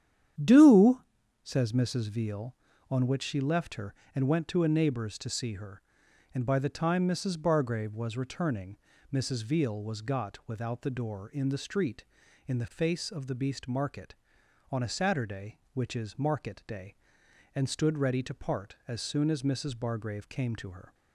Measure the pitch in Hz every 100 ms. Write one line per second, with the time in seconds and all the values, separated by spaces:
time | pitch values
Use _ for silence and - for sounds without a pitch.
0 | _ _ _ - 147 262 302 202 220 254
1 | _ _ _ _ - 139 117 123 123 123
2 | 107 110 107 101 117 - _ _ _ 131
3 | 127 135 - 143 135 170 - - 101 -
4 | - 139 131 165 151 180 160 156 156 117
5 | 110 - 117 - 120 98 104 101 _ _
6 | _ _ _ 131 120 135 139 - 165 180
7 | 180 175 202 165 165 156 123 113 107 107
8 | 117 117 131 - 170 110 92 101 _ _
9 | - 135 - 127 110 165 131 104 104 107
10 | 107 135 101 - - 107 117 120 147 123
11 | 113 101 101 143 135 139 - 202 156 -
12 | - _ _ _ - 123 117 - 165 175
13 | - 175 131 127 135 131 - 127 143 -
14 | 85 - _ _ _ _ _ 131 120 -
15 | 190 170 107 98 104 - _ 131 120 120
16 | 110 - 147 151 113 95 - 104 98 _
17 | _ _ _ - _ 139 135 - 156 151
18 | 135 127 127 139 - 123 101 - - 117
19 | - 147 151 151 135 131 147 117 120 113
20 | 107 104 - - 123 113 98 92 - _
21 | _